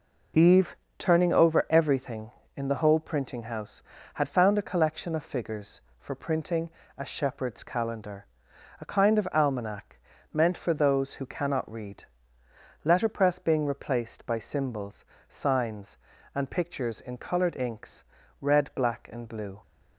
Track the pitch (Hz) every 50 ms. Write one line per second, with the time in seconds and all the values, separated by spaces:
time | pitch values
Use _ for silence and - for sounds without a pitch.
0 | _ _ _ _ _ _ - 165 165 175 180 185 180 - - _ _ _ _ _
1 | - - 175 170 180 175 - - 165 165 156 156 - _ 160 165 160 151 139 131
2 | - - 117 110 110 117 _ _ _ _ _ - 139 135 139 - 156 156 156 160
3 | - - - 147 135 - - 120 113 117 120 110 104 - - - _ - - -
4 | - - _ - 147 - - 180 180 196 208 208 202 - - 175 160 156 - -
5 | - 175 160 160 - - - 131 110 - 110 104 101 - - - _ _ _ _
6 | - - 135 - - - 160 160 156 - 175 165 165 165 _ - - _ _ -
7 | - - - - 151 135 - - 135 123 107 - - - - 123 117 117 117 113
8 | 101 104 101 98 - _ _ _ _ _ - - - - - - - - - 202
9 | 196 214 220 214 185 - - 156 151 143 135 127 113 110 104 98 - _ - _
10 | _ _ - _ _ _ - 151 160 175 175 - - 180 160 147 151 143 139 135
11 | 135 135 - - 131 - - - 143 143 139 131 - - 110 113 107 101 101 -
12 | - _ _ _ _ _ _ _ _ _ _ - - - _ _ _ 156 175 185
13 | 220 214 - - 196 180 175 - _ 165 160 156 147 143 139 _ - - 135 123
14 | 117 - - - - - 117 113 - - - 143 139 127 110 107 101 101 - -
15 | - _ - _ _ _ - - - 143 135 131 120 113 107 104 98 - - _
16 | _ _ - - _ - _ 139 139 - - - 165 - - - 127 117 113 -
17 | - - 123 120 - - 180 180 180 175 151 - 127 120 113 113 - - - -
18 | - _ _ _ _ _ _ _ 139 143 147 147 147 - _ - 127 120 117 -
19 | _ - - 117 120 113 117 107 107 98 95 101 _ _ _ _ _ _ _